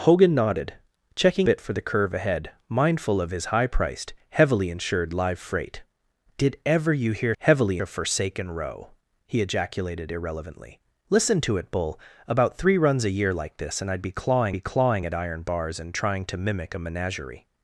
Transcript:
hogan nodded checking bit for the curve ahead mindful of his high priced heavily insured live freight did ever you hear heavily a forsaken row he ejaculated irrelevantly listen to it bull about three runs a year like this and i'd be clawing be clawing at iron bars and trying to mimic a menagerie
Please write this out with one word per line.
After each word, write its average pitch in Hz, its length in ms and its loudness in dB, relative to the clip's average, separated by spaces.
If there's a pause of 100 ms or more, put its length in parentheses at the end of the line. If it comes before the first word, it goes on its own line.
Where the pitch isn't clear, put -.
hogan 180 320 8
nodded 107 400 0 (400)
checking 185 340 4
bit - 160 4
for - 100 -6
the 98 80 0
curve 101 320 -2
ahead 90 380 -4 (180)
mindful 123 540 0
of 85 80 -4
his 87 160 -6
high 117 200 0
priced - 460 0 (160)
heavily 123 400 4
insured 85 460 -2
live 90 240 0
freight - 420 -6 (560)
did 135 300 0
ever 156 260 2
you 117 200 2
hear 113 240 0
heavily 123 440 4
a 95 120 -4
forsaken 92 580 -4
row 69 400 -8 (360)
he 120 140 -2
ejaculated 87 720 -4
irrelevantly 80 680 -8 (300)
listen 214 320 2
to 107 160 0
it - 160 -6
bull 82 260 -2 (260)
about 120 320 2
three 190 200 4
runs 143 260 4
a 107 60 0
year 98 240 2
like 78 240 -6
this 76 240 -6
and 98 100 -4
i'd 92 100 -4
be 92 120 -6
clawing 120 440 0
be 90 120 -4
clawing 117 440 0
at 82 80 -4
iron 85 300 -4
bars 82 380 -4
and 85 120 -12
trying 98 340 -2
to 95 100 -6
mimic 92 360 -4
a 90 60 -6
menagerie 85 680 -6 (160)